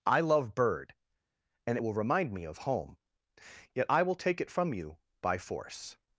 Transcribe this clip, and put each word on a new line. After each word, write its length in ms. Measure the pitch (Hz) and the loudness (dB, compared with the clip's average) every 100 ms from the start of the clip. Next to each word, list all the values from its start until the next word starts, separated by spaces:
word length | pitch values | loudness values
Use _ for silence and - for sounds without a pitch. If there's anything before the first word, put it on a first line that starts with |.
I 160 | - 135 | 4 4
love 340 | 160 151 120 | 6 4 4
bird, 380 | 101 120 78 - _ _ _ _ _ _ _ - | 2 2 2 -6 _ _ _ _ _ _ _ -4
and 100 | |
it 80 | 120 | -2
will 100 | 113 | -2
remind 400 | 107 110 170 156 | -2 0 0 -2
me 120 | 95 | -6
of 140 | 80 76 | -8 -8
home. 380 | 139 117 71 - _ _ _ _ - - - | -4 -4 -4 -16 _ _ _ _ -20 -20 -8
Yet 120 | 127 - | -4 2
I 140 | 151 | 2
will 120 | 180 | 2
take 260 | 175 185 175 | 0 -2 -2
it 100 | - | -2
from 240 | - 175 | -2 -2
you 240 | 104 76 78 _ _ | -2 -8 -14 _ _
by 160 | 90 90 | -2 -2
force." 580 | - 73 - - - - _ | -4 -10 -8 -14 -16 -18 _